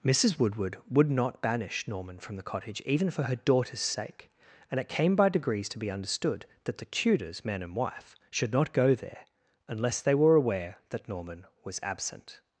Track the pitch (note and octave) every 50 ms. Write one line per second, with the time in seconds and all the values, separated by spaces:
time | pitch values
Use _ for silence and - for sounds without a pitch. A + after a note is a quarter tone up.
0 | - B2+ C3+ - - A#3 E3 - B2+ G#2+ G#2 A2 G2 F#2 F2+ - _ - C3 C#3
1 | D#3 D3+ C#3 B2+ A#2+ B2+ - _ - A2+ A2+ A#2+ A2 - - - - - G#2+ F#2
2 | F2+ F#2 F2+ F#2 - - G#2+ F#2+ - - - G2 - A2+ G2+ - - - C#3 D3+
3 | F#3+ F3+ - - C#3 C3 B2+ A2+ _ C#3 C3 B2+ B2 - - - - - - -
4 | G#2+ - - - - _ _ _ _ - - _ - _ - C3 B2+ - - -
5 | D3+ F3 G3 F#3 G3 G3 F3+ F3 C#3 B2+ A2 G#2 G2 - - A2 A2 G2+ F#2+ G2
6 | F#2+ - - - - D#3+ G#2+ - - _ _ _ _ - - - - _ - -
7 | - A#3 A3 C#3 F#2+ D#2+ E2+ - - A2 G2+ F#2+ F2+ F2 F2 A#2 B2+ G2 - -
8 | - - - _ _ _ - - C3 A2 A2 C3 D3+ - - C#3 B2+ C3+ C3 A#2+
9 | - - - - - _ _ _ _ _ _ _ _ - A#2 A2 A#2 A#2+ A#2+ -
10 | - C#3+ C#3 C#3+ D3+ D#3+ D#3+ D#3 C3 A#2 G2 F#2 F2 F2 F#2 - _ _ - A2+
11 | - - G2+ F2+ F2 E2+ E2+ F2 F#2 - _ _ _ G2 F#2 - - G2 F#2+ -
12 | - - - - _ - - - _ _ _ _